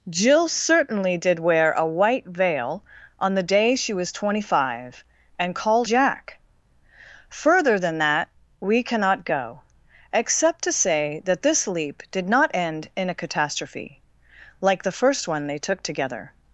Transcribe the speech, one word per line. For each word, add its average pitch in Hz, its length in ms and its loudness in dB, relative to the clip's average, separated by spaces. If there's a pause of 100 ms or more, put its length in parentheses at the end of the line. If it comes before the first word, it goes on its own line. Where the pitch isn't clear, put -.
Jill 254 380 4
certainly 233 680 0
did 175 220 2
wear 160 360 4
a 160 120 0
white 202 400 0
veil 170 580 -2 (360)
on 190 160 0
the 190 80 0
day 214 320 2
she 240 180 -4
was 180 180 -4
twenty 208 300 -4
five 127 640 -2 (340)
and 180 160 -2
called 220 360 2
Jack. 240 520 0 (920)
Further 302 480 4
than 175 220 -2
that 151 280 2 (320)
we 220 220 2
cannot 196 420 0
go, 131 380 -4 (500)
except 311 520 0
to 349 100 -2
say 151 500 -2
that 185 180 -2
this 208 240 0
leap 160 360 -4 (100)
did 185 160 -4
not 277 240 2
end 160 440 -4
in 190 120 -2
a - 60 -6
catastrophe, - 880 -6 (580)
like 190 220 0
the 190 100 -2
first 269 340 0
one 151 200 -4
they 147 120 -6
took 190 240 -6
together. 127 520 -8 (200)